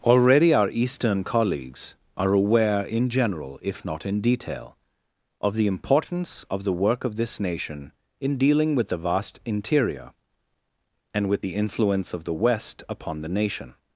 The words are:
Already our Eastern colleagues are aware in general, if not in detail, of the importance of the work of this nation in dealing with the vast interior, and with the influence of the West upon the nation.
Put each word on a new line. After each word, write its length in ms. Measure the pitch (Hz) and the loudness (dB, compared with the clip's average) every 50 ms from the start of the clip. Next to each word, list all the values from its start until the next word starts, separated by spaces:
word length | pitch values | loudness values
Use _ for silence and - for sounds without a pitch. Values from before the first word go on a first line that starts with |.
| - | 6
Already 480 | 110 123 127 123 123 131 143 165 170 | 6 6 6 8 6 6 6 6 6
our 160 | 151 117 104 95 | 6 4 4 2
Eastern 520 | - 117 123 123 - - - 113 101 98 92 | 2 -2 -2 -2 0 0 0 2 2 0 -2
colleagues 680 | - - 117 113 101 80 71 65 65 64 - - - - _ _ _ _ | 0 0 0 2 2 0 -2 -6 -10 -8 -8 -8 -8 -8 _ _ _ _
are 160 | - 95 95 98 | -2 2 4 4
aware 480 | 98 101 101 113 113 110 107 104 101 | 4 4 4 4 4 4 4 2 0
in 260 | 98 - 110 113 123 | -2 -2 -2 0 0
general, 520 | 123 117 131 123 107 90 78 69 67 69 67 | 0 0 0 0 0 -2 -4 -8 -10 -10 -6
if 240 | - 98 95 - - | -6 -6 -6 -4 -6
not 180 | 90 80 80 - | -6 -6 -4 -4
in 160 | 98 101 104 | -4 -2 0
detail, 560 | 101 120 123 120 - - 71 62 60 58 - _ _ _ _ _ _ _ _ _ _ _ _ _ | 2 2 0 0 -2 -8 -8 -8 -10 -14 -18 _ _ _ _ _ _ _ _ _ _ _ _ _
of 140 | - 101 104 | -4 -2 0
the 140 | 110 107 | 2 2
importance 760 | 101 95 92 - - 135 151 160 - 175 175 180 - - - - _ | 2 0 -2 0 2 2 2 2 -2 -6 -6 -6 -6 -10 -12 -8 _
of 140 | - 98 98 | -6 -2 -2
the 100 | 101 90 | -2 0
work 300 | 87 98 104 123 123 - | 2 2 0 0 0 -4
of 140 | 120 107 | -6 -2
this 220 | 107 117 113 - - | -2 -4 -4 -2 -4
nation 520 | 101 90 87 82 - - 76 73 71 - _ _ _ _ _ _ | -4 -4 -4 -6 -6 -8 -10 -12 -12 -16 _ _ _ _ _ _
in 160 | 131 139 143 | -4 -4 0
dealing 380 | 123 131 143 147 151 156 156 151 | 2 2 4 4 4 2 2 2
with 140 | 131 107 | 0 0
the 100 | - 92 | 0 -2
vast 420 | 85 82 87 87 95 101 - - - _ | -2 0 0 0 0 -2 -4 -10 -10 _
interior, 680 | 120 107 104 101 - 151 147 120 90 73 65 62 64 _ _ _ _ _ _ _ _ _ _ _ _ _ _ _ _ _ _ _ _ - | -4 -4 -2 0 2 2 2 2 2 -2 -6 -12 -18 _ _ _ _ _ _ _ _ _ _ _ _ _ _ _ _ _ _ _ _ -4
and 160 | 104 101 95 | -2 0 0
with 140 | 101 98 | -2 -2
the 160 | - 95 85 | -2 -4 -2
influence 560 | 104 107 107 - - 113 101 98 98 92 - | -2 -2 -2 0 0 0 2 2 0 -2 -4
of 100 | - 85 | -8 -6
the 100 | 80 87 | -4 -4
West 520 | 82 80 104 120 117 107 - - - - - - | -2 0 2 2 2 0 -2 -8 -8 -10 -8 -10
upon 320 | - _ - - 80 78 | -10 _ -6 -6 -6 -6
the 60 | 76 80 | -4 -4
nation. 440 | 90 101 107 104 - - - 123 - _ _ _ _ | -2 0 0 -2 -2 -8 -10 -14 -16 _ _ _ _